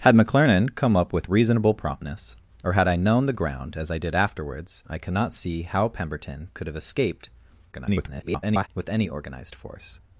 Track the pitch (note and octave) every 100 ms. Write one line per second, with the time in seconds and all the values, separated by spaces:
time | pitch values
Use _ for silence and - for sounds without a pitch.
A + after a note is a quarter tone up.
0 | C3 A2+ A2 C3+ D3+ F#2 C3 - B2+ G2
1 | F2 F2 - G2+ A2+ A#2 G#2+ G#2+ D2 C#2
2 | C#2+ - - - _ - F2+ F#2+ F2+ F2
3 | G2 A#2+ C#3 A#2+ D#2+ C2 C2+ - D#2+ E2
4 | E2 D#2+ G2+ - D2 C2+ E2 - - D#2+
5 | - F#2 A#2 - F#2 E2 E2+ G2 A2+ -
6 | E2 D2+ - C#2+ F2 - D#2+ D#2 - -
7 | A2+ - - - - - _ - B1+ -
8 | - C#2+ - - G#2 G#2 G2 - F2+ A2
9 | F#2+ D2 C#2+ B1+ - - - - - -
10 | _